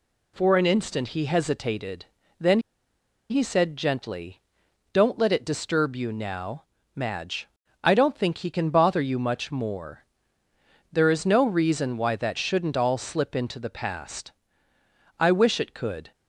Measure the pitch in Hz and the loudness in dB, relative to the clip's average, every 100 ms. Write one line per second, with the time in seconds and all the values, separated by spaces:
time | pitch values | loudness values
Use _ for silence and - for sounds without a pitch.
0 | _ _ _ - 185 185 180 208 - 147 | _ _ _ 0 4 4 4 2 0 -6
1 | 123 160 143 170 156 139 123 107 98 90 | -4 -4 0 0 0 -4 -2 -4 -6 -12
2 | - _ _ _ 165 208 - _ _ _ | -16 _ _ _ 2 2 0 _ _ _
3 | _ _ _ 262 247 185 170 143 151 131 | _ _ _ -2 0 2 0 0 -2 -2
4 | - 90 87 - _ _ _ _ _ 190 | -6 -10 -10 -16 _ _ _ _ _ 4
5 | 226 220 220 180 123 147 - 160 151 127 | 4 4 0 0 -2 -6 -2 0 0 -2
6 | 120 110 104 92 92 147 _ _ _ - | -4 -4 -6 -6 -8 -10 _ _ _ -6
7 | 120 92 87 - - _ _ _ 160 202 | -6 -6 -8 -10 -12 _ _ _ 2 4
8 | 277 - 180 160 175 175 160 160 170 175 | 2 2 -4 -2 -6 -2 0 4 4 2
9 | 135 127 123 123 - 139 110 98 78 73 | -2 -2 -2 -4 -6 -4 -4 -6 -10 -16
10 | _ _ _ _ _ _ _ _ _ 160 | _ _ _ _ _ _ _ _ _ 2
11 | 160 160 190 214 269 170 160 151 131 120 | 4 4 4 4 4 2 2 0 -2 -2
12 | 117 110 113 - - 185 170 135 123 127 | -2 0 -4 -4 -2 -2 -2 0 0 0
13 | - 165 143 135 123 123 117 - 110 87 | -4 -4 -2 -4 -6 -8 -12 -6 -6 -6
14 | 73 - - _ _ _ _ _ _ _ | -10 -14 -16 _ _ _ _ _ _ _
15 | _ - 170 185 226 - 139 - 117 85 | _ 0 2 4 2 2 -6 -6 -6 -6
16 | 78 _ | -12 _